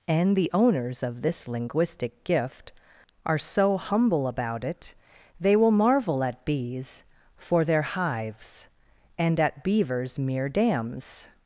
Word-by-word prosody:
And 175 Hz, +5 st, +3 dB
the 185 Hz, -4 st, +2 dB
owners 130 Hz, -, +2 dB
of 120 Hz, -1 st, -5 dB
this 160 Hz, -2 st, -2 dB
linguistic 120 Hz, 0 st, -3 dB
gift 155 Hz, -8 st, -2 dB, 0.5 s
are 160 Hz, -1 st, +2 dB
so 195 Hz, +6 st, +2 dB
humble 200 Hz, -, +1 dB
about 115 Hz, -2 st, -4 dB
it, -, -, -6 dB, 0.4 s
they 195 Hz, +3 st, +5 dB
will 225 Hz, +1 st, +6 dB
marvel 220 Hz, -, +3 dB
at 125 Hz, 0 st, -5 dB
bees, 130 Hz, -3 st, -4 dB, 0.3 s
for 170 Hz, -2 st, +1 dB
their 155 Hz, -1 st, +3 dB
hives, 115 Hz, -, -4 dB, 0.5 s
and 165 Hz, -1 st, +1 dB
at 150 Hz, -2 st, +1 dB
beavers' 130 Hz, -11 st, 0 dB
mere 130 Hz, 0 st, -2 dB
dams. 140 Hz, -, -1 dB
150 Hz, 130 wpm, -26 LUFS, 125-190 Hz, 0.5 s, will